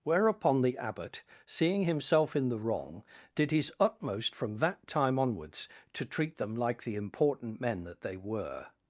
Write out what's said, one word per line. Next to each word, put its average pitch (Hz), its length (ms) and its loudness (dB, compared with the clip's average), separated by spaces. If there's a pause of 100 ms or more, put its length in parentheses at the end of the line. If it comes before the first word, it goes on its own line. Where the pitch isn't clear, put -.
Whereupon 170 580 4
the 127 180 2
Abbot, 95 420 -8 (240)
seeing 190 380 0
himself 156 560 2
in 131 120 2
the 117 100 -2
wrong, 92 440 -4 (320)
did 151 160 0
his 151 300 0
utmost 113 540 0
from 107 220 -4
that 160 300 0
time 131 320 2
onwards 107 500 -4 (260)
to - 100 -6
treat 156 320 -4
them 110 180 -4
like 120 300 -2
the 107 120 -4
important 110 680 -2
men 107 220 -2
that 87 180 -12
they 95 160 -6
were. 92 500 -6 (220)